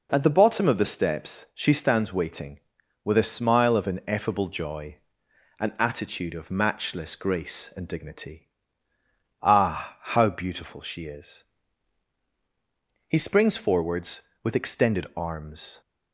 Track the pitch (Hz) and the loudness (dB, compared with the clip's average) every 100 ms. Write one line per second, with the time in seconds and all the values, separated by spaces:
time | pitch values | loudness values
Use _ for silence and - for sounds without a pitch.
0 | _ 139 147 156 220 226 190 104 101 - | _ 2 4 6 6 6 2 2 2 2
1 | 90 76 - - - - - 139 - 113 | 0 -2 -4 -6 -6 -2 2 2 4 0
2 | 104 92 82 - 71 73 _ _ _ _ | 0 -2 -4 -6 -10 -14 _ _ _ _
3 | - 104 - - 117 120 120 113 98 90 | 0 4 4 2 4 4 4 2 0 -6
4 | - 104 - 101 95 - 78 76 76 76 | -4 -4 -4 -4 -4 -4 -8 -8 -12 -16
5 | _ _ _ _ _ - 107 - 117 - | _ _ _ _ _ -6 -6 0 -2 -2
6 | 101 - 87 85 - 95 107 - - 87 | -6 -6 -8 -8 -6 0 0 0 -6 -6
7 | 78 - 98 90 76 - - - 87 82 | -6 -4 -4 -4 0 -2 -2 -8 -10 -10
8 | 78 76 78 78 _ _ _ _ _ _ | -10 -14 -14 -16 _ _ _ _ _ _
9 | _ _ _ _ - 104 92 78 - - | _ _ _ _ 4 6 4 -2 -12 -16
10 | - 117 110 87 90 87 - 76 - - | -2 2 2 0 -6 -8 -10 -14 -12 -10
11 | 78 73 - - _ _ _ _ _ _ | -12 -12 -14 -16 _ _ _ _ _ _
12 | _ _ _ _ _ _ _ _ _ _ | _ _ _ _ _ _ _ _ _ _
13 | _ 160 - 202 220 - - 90 82 87 | _ 0 4 4 4 2 2 0 0 -4
14 | 87 - _ _ 117 117 - - 120 95 | -4 -6 _ _ -2 0 0 2 2 2
15 | 82 - 85 80 78 76 - - _ _ | -4 -6 -6 -6 -10 -10 -10 -10 _ _
16 | _ | _